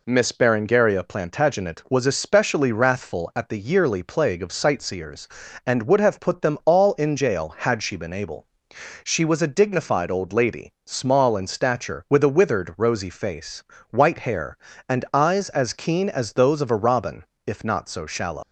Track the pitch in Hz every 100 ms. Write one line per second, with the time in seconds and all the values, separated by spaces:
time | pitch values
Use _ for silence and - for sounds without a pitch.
0 | - 123 113 - 120 107 104 120 113 98
1 | 87 107 87 - 147 110 90 80 _ 127
2 | 127 131 - 208 214 175 135 107 131 127
3 | - - 170 120 - 107 107 190 156 95
4 | 87 - 139 87 87 - 151 147 - 92
5 | 78 69 - - - - - 123 110 202
6 | 208 - - 175 160 151 - 180 202 -
7 | 151 139 131 87 78 - 131 113 - 90
8 | 82 92 98 76 _ _ _ - - -
9 | - - 160 160 160 131 208 180 - 98
10 | 87 92 90 104 120 78 - _ - -
11 | 131 139 127 104 95 - 131 120 - 69
12 | - 143 139 143 190 107 85 87 117 117
13 | 92 - 107 76 - - _ - _ 117
14 | 151 - 135 98 69 - - - - 123
15 | - 139 156 196 190 151 120 - - 165
16 | 196 135 113 - 127 156 123 110 117 123
17 | 90 62 - _ - 104 110 98 - 92
18 | 78 - 92 71 -